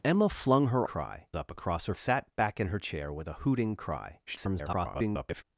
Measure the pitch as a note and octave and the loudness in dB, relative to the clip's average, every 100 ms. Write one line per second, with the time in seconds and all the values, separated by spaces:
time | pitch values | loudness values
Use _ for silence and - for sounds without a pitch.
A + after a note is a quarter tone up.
0 | C#3 G3 G#3 - C3+ C3 C#3 B2+ - - | 4 4 4 2 4 6 6 2 0 -2
1 | A#1 G1+ - E2 - - F#2+ E2+ - G2 | -6 -8 -6 -6 -6 -4 -2 0 0 -2
2 | - C3 - - G#2+ - F#2+ G#2 - D#2+ | 2 0 0 0 0 2 -2 0 -4 -4
3 | D2 D2 D#2+ D#2 C#3+ B2+ A2 G#2 - C#2+ | -4 -6 -8 -2 0 2 0 -2 -4 -6
4 | G1+ - - - G2+ F#2 D2+ F#2 F2+ - | -6 -16 -12 -4 -2 -2 0 0 0 0
5 | A2 G#2 - - - | 0 0 -4 -10 -10